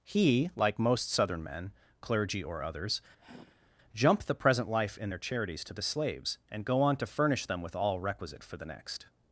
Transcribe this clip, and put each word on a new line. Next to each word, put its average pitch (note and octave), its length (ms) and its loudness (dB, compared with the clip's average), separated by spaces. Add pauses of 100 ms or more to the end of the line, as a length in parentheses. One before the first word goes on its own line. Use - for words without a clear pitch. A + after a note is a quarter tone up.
He, D#3+ 520 4
like G#2+ 240 2
most A#2 320 2
Southern F#2 320 2
men, E2 280 -8 (280)
clergy G#2 440 -2
or D#2 200 -6
others, D#2+ 380 -4 (920)
jump D3 300 4
the - 120 -2
present A#2+ 340 4
life A2 280 0
in G#2 120 -6
their F#2 120 -4
charities G2+ 460 -4
to - 100 -14
the G#2 80 -8
slaves, A2 560 -4 (120)
and G#2+ 140 -8
go C3 160 2
on C#3 160 4
to A#2 100 -4
furnish - 400 0
them F2+ 160 -4
with E2+ 120 -8
all F#2+ 260 0
requisite F#2+ 440 -6
for - 120 -12
the D#2+ 100 -10
next. - 400 -12 (240)